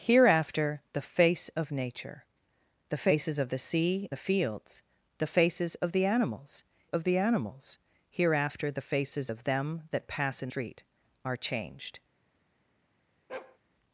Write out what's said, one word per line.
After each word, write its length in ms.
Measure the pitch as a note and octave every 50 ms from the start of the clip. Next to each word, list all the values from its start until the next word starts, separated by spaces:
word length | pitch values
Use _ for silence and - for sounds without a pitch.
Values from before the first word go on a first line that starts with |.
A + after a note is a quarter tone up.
| -
Hereafter 760 | - A#3 B3+ B3+ G#3+ E3 D#3+ D#3 - - D#3 D3+ D3 D3 D3 _ _ -
the 80 | C#3+
face 480 | - - - - E3+ E3+ F3 - - -
of 220 | _ E3 D#3+ -
Nature, 540 | D3 C3+ B2+ B2 - - - - - - _ _ _ _ _ _ _ _ _ _ _ _ _ _
the 80 | D#3+
faces 400 | C#3+ - G3+ D3 D3+ - E3 D3
of 120 | C#3+ C3+ B2
the 100 | C3 B2+
sea 500 | - - - E3 E3 F3 F#3 G3 G3+ -
the 120 | F3+ -
fields, 600 | - - G3 G3 D#3 A2+ G#2+ - _ - - - _ _ _ _ _ _ _ _
the 80 | D#3
faces 480 | C#3+ - F3+ E3+ E3+ - - F3 E3+ -
of 180 | - - F3
the 140 | E3 F#3+ F#3
animals 580 | G3 G#3+ B3 A3+ C3+ G#2+ - - - - - - _ _ _ _
of 180 | _ - E3+ E3
the 140 | F3+ F3+ F#3
animals, 600 | G3 A3+ A#3+ F3 A2+ G2+ C3 C#3 - - - _ _ _ _ _ _ _
hereafter 580 | - - F3 E3 D#3+ D3 D3 C#3+ - - - D3
the 120 | C#3 C#3+
faces 500 | - - D3+ C#3 C#3+ C3+ - D3 C3 B2+
of 160 | A2+ A2+ -
them 380 | C#3+ C3 C3+ C#3 D3+ E3 E3 D#3 -
that 180 | - C3+ - -
pass 340 | - - C#3+ C#3 B2+ -
in 100 | C#3
street, 380 | B2+ - C#3+ A#2+ G2+ - - _ _ _ _ _ _ _ _ _
are 100 | C3 B2+
changed. 640 | - - - C3+ A2+ G2 C#2 C#2 - - - - - _ _ _ _ _ _ _ _ _ _ _ _ _ _ _ _ _ _ _ _ _ _ _ _ _ _ - - - - _ _ _ _ _ _ _ _